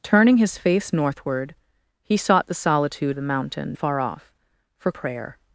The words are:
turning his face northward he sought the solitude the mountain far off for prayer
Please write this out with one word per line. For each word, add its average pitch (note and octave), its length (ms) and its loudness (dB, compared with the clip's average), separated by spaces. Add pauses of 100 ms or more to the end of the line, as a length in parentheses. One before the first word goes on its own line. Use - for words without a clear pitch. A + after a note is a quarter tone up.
turning A3+ 340 6
his A3 200 2
face F3+ 340 0
northward C#3+ 640 -4 (480)
he G#3+ 140 0
sought F#3+ 300 4
the F3+ 60 -6
solitude D3 640 -2
the C#3 60 -8
mountain C#3+ 560 -6
far C#3+ 280 -4
off F#2+ 320 -8 (440)
for - 160 -4
prayer B2 440 -10 (160)